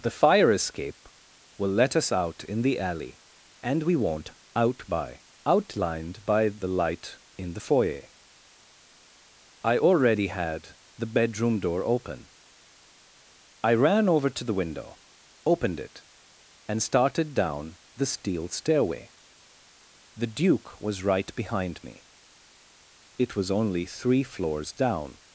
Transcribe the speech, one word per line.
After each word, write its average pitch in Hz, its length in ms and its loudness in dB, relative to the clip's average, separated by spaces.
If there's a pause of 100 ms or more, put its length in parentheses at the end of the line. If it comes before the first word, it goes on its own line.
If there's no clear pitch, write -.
The 117 80 -2
fire 160 420 6
escape - 560 -4 (500)
will 98 120 -2
let 113 260 2
us 160 160 0
out 90 340 -2
in 110 180 -4
the 131 160 0
alley, 82 400 -6 (420)
and 143 220 -2
we 170 120 2
won't 85 360 -2 (240)
out 117 320 0
by 73 360 -6 (220)
outlined 90 800 -2
by 110 220 2
the 101 220 -4
light 85 500 -4 (180)
in 90 160 -8
the 95 80 -10
foyer." 92 520 0 (1500)
I 117 140 2
already 123 500 4
had 85 480 -6 (220)
the 113 80 -4
bedroom 113 540 0
door 90 240 -2
open. 80 440 -4 (1400)
I 117 100 4
ran 185 360 4
over 143 180 4
to 131 160 -4
the 117 100 -2
window, 82 440 -4 (480)
opened 117 340 0
it, - 240 -16 (640)
and 107 140 -2
started 139 520 0
down 82 440 -2 (180)
the 131 100 -2
steel 87 420 -4
stairway. 120 640 0 (1000)
The 113 120 -2
Duke 139 560 0
was 101 220 -4
right 98 300 0
behind 95 480 -4
me. - 240 -18 (1120)
It 127 160 -2
was 95 160 -2
only 98 360 0
three 127 380 0
floors 78 500 -6
down. 82 460 -4 (140)